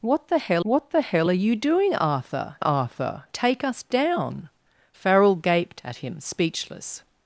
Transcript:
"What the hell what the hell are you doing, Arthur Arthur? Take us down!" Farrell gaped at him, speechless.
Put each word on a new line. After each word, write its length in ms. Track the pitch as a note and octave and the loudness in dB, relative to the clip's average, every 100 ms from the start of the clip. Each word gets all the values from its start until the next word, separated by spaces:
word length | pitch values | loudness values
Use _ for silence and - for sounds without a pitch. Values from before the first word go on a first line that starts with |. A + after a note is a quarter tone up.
"What 260 | A3 D4+ _ | 0 -2 _
the 100 | E4 | -2
hell 260 | - E3+ | 2 0
what 280 | G#3 C4+ - | 2 0 2
the 100 | E4 | -2
hell 280 | C4 E3 E3+ | 2 2 2
are 120 | F#3 | 2
you 160 | G#3 A3+ | 0 0
doing, 380 | C#4+ E4+ G4+ | 0 2 2
Arthur 600 | - D#3 C#3 - C#3 - D#3 | 0 0 -2 -4 -8 -8 -4
Arthur? 640 | - C#3+ A#2+ - B2+ - - | -2 0 -2 -4 -6 -6 -14
Take 320 | - B3 B3+ | -2 0 0
us 200 | C4+ A#3+ | -4 -6
down!" 640 | - B3 D4+ F4 B2+ C3+ D#3+ _ _ _ _ | -2 0 0 -2 -4 -8 -14 _ _ _ _
Farrell 460 | _ F#3+ G3 G3+ F3+ | _ 4 6 6 4
gaped 440 | F3 F3 F3+ - | 2 0 0 -10
at 220 | B2+ B2 | -12 -10
him, 160 | C3 D#3 | -10 -10
speechless. 840 | - - E3 - - - - - _ _ | -10 -2 -2 -2 -10 -12 -14 -16 _ _